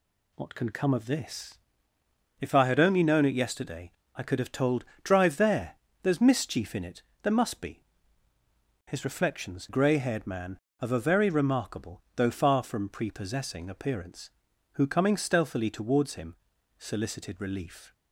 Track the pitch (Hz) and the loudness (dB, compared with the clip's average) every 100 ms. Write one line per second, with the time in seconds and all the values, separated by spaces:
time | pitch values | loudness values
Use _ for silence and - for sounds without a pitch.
0 | _ _ _ - 143 - 120 - 143 127 | _ _ _ -14 -12 -6 -6 -2 0 0
1 | 110 156 113 - - - _ _ _ _ | -2 -6 -6 -14 -14 -20 _ _ _ _
2 | _ _ _ _ - 139 127 127 180 185 | _ _ _ _ 2 4 4 4 6 6
3 | 160 156 139 123 120 - 101 85 87 _ | 4 4 4 2 -4 -4 -8 -10 -14 _
4 | _ - 123 127 123 - 127 123 - - | _ -12 -4 -2 -2 -2 0 0 -4 -18
5 | - 190 185 143 214 170 82 - _ _ | 2 4 4 2 0 0 -4 -14 _ _
6 | 185 175 247 254 - 127 101 104 90 - | -2 4 6 4 0 -4 -4 -6 -8 -12
7 | _ _ 208 220 240 - 82 - _ _ | _ _ -2 0 0 -4 -10 -12 _ _
8 | _ _ _ _ _ _ _ _ - 139 | _ _ _ _ _ _ _ _ -10 -8
9 | 135 - 170 - - 92 - 127 143 151 | -6 -2 -2 -2 -12 -12 -4 2 4 4
10 | 131 110 - 92 92 95 _ _ 117 123 | 0 -4 -6 -8 -8 -12 _ _ -2 0
11 | 131 190 208 151 139 131 107 - 85 92 | 2 4 4 2 2 0 -4 -12 -14 -20
12 | _ - 120 - 147 135 - 113 101 - | _ 0 0 4 4 4 0 -6 -6 -4
13 | 110 - 95 135 131 82 87 98 139 113 | -6 -6 -6 -6 -6 -10 -12 -6 -4 -4
14 | 87 - - _ _ _ _ - 139 170 | -8 -16 -20 _ _ _ _ -2 2 4
15 | 196 202 - 175 151 123 110 - 110 139 | 2 0 2 2 2 -2 -2 -4 0 2
16 | 147 - 82 - _ _ _ _ - 107 | 0 -6 -12 -16 _ _ _ _ -6 -4
17 | 110 - - 95 98 98 85 - - _ | -4 -6 -12 -8 -6 -6 -8 -16 -20 _
18 | _ | _